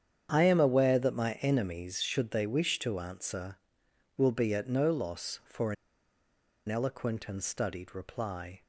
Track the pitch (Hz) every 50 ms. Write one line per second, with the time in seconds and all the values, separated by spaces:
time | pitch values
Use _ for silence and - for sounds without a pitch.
0 | _ _ _ _ _ - 147 151 170 185 180 170 151 135 123 135 135 131 131 127
1 | 123 131 120 120 113 117 110 - - 139 143 127 104 90 85 85 90 92 95 -
2 | - - - 139 120 110 - 110 107 104 117 151 170 - - - - 123 104 90
3 | 87 90 92 92 - - - 95 90 95 95 _ _ _ _ _ _ _ _ _
4 | _ _ _ - 135 131 117 123 120 107 104 101 104 127 123 131 143 160 165 143
5 | 98 85 87 - - - - - _ _ - - 117 110 104 _ _ _ _ _
6 | _ _ _ _ _ _ _ _ _ _ _ _ _ 107 107 117 127 135 - -
7 | - 120 113 110 - - 98 98 - - - - 117 95 85 87 90 - - 92
8 | 95 - - - 113 101 92 90 87 87 95 - _